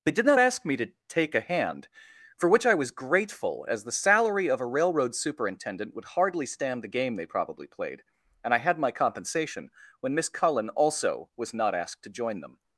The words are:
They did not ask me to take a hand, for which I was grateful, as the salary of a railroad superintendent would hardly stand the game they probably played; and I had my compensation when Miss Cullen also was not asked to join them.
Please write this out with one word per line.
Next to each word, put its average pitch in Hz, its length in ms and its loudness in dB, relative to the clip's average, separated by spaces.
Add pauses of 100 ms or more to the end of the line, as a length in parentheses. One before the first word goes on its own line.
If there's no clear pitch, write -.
They 156 80 4
did 214 140 2
not 269 140 8
ask 247 280 4
me 139 120 0
to 113 160 -4 (160)
take 160 260 0
a 113 60 4
hand, 90 480 -2 (480)
for 175 120 2
which 202 160 6
I 226 100 6
was 139 160 0
grateful, 135 760 -2
as 104 140 -2
the 117 80 -10
salary 202 580 2
of 127 120 0
a 127 40 -4
railroad 139 480 2
superintendent 104 800 -4
would 110 120 -12
hardly 175 400 0
stand 127 380 -6
the 107 40 -12
game 123 300 -2
they 82 80 -6
probably 80 420 -4
played; 69 360 -8 (420)
and 117 100 2
I 120 40 2
had 160 200 0
my 131 140 0
compensation 117 760 -4 (280)
when 135 160 -2
Miss 160 140 -2
Cullen 127 400 0
also 98 680 0
was 117 180 -6
not 110 220 0
asked - 280 -6
to 107 60 -16
join 110 300 -6
them. 65 200 -16 (180)